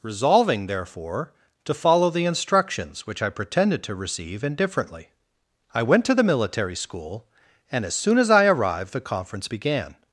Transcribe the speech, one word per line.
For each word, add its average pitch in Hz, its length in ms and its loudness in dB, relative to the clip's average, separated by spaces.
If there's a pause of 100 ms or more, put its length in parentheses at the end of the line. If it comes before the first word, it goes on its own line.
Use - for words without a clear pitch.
Resolving, 120 640 2
therefore, 92 640 -6 (320)
to 151 80 -2
follow 175 360 4
the 170 160 -2
instructions 170 800 -2
which - 160 -8
I 104 80 0
pretended 175 540 0
to 104 120 -8
receive 92 480 -8
indifferently. 143 680 -4 (640)
I 117 100 0
went 170 220 4
to 262 100 2
the 247 80 4
military 110 520 0
school, 87 520 -10 (440)
and 120 140 -2
as 85 100 -6
soon 220 220 2
as 240 120 2
I 208 160 6
arrived 98 480 2
the - 80 -4
conference 95 460 -6
began. 113 520 -4 (160)